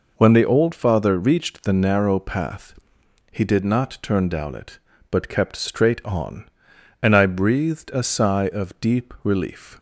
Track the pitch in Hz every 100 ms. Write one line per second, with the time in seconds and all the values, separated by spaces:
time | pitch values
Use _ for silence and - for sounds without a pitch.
0 | _ _ 110 113 - 131 165 - 123 110
1 | 104 92 107 170 - - - 95 95 101
2 | 104 98 - - 67 - - - _ _
3 | _ _ _ - 104 101 98 113 131 -
4 | - 101 90 80 73 58 - - _ _
5 | _ 95 - - 98 - - - 113 120
6 | - 87 60 - - _ _ - _ _
7 | 113 104 98 92 101 131 160 156 - 131
8 | - - 107 98 98 92 92 - 113 123
9 | - - 104 98 73 - - -